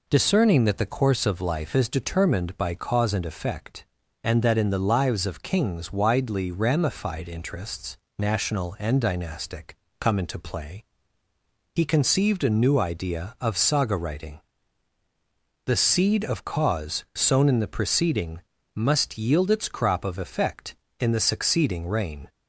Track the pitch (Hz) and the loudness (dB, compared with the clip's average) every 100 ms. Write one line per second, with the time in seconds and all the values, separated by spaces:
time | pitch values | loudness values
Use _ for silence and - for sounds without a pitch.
0 | _ 143 - 202 226 151 110 101 107 - | _ 2 4 4 6 6 4 2 -4 2
1 | 139 131 107 90 90 80 78 135 120 135 | 2 2 0 0 -2 -2 0 0 0 -2
2 | - 185 190 104 85 - 90 87 - 120 | -2 2 4 2 0 -4 -4 -4 -2 0
3 | 117 95 85 - 131 80 - - - _ | 2 0 -4 -4 -6 -6 -12 -20 -20 _
4 | _ _ 113 117 117 110 104 95 95 120 | _ _ 0 2 4 4 2 2 2 2
5 | 139 107 92 82 - 185 117 85 82 101 | 2 0 -2 -6 -2 0 0 -4 -6 0
6 | 107 127 127 98 92 90 110 156 156 - | 2 2 0 -2 -2 0 0 2 0 -2
7 | 90 80 82 85 - 87 107 - - - | -8 -6 -8 -10 -10 -10 -10 -10 -14 -16
8 | _ - 104 107 - 101 87 98 107 131 | _ -4 0 0 -2 -2 -4 -4 0 0
9 | 113 90 82 80 - 80 - - _ _ | 0 -2 -6 -10 -10 -12 -14 -20 _ _
10 | 117 101 87 92 - 85 73 98 _ _ | 0 0 -2 -8 -8 -8 -8 -12 _ _
11 | _ _ _ _ _ _ _ - 160 156 | _ _ _ _ _ _ _ -2 2 2
12 | 135 - 208 196 127 107 127 143 87 85 | 2 2 2 2 2 4 4 2 0 -4
13 | 92 85 92 - 120 - - 147 123 95 | -4 -4 -6 -4 -4 0 0 0 0 0
14 | 82 76 78 76 _ _ _ _ _ _ | -2 -6 -10 -14 _ _ _ _ _ _
15 | _ _ _ _ _ _ - 123 - - | _ _ _ _ _ _ -2 0 2 2
16 | 196 214 185 117 - 151 143 82 78 - | 2 2 -2 -6 -4 0 0 0 -4 -8
17 | - - - 135 143 123 104 - 104 - | -10 -4 2 4 4 4 0 -2 -2 0
18 | 170 117 82 82 _ _ _ - 117 147 | 0 0 -4 -8 _ _ _ -2 0 0
19 | - - 110 156 185 214 - - 110 92 | -2 -4 2 2 2 0 -2 -2 0 0
20 | 98 90 90 - 165 - - - _ _ | -2 -4 -6 -2 -2 -4 -16 -18 _ _
21 | 120 113 - 113 - 170 143 87 85 110 | 0 2 0 -2 0 2 2 0 -2 -2
22 | 90 76 67 _ | -2 -6 -14 _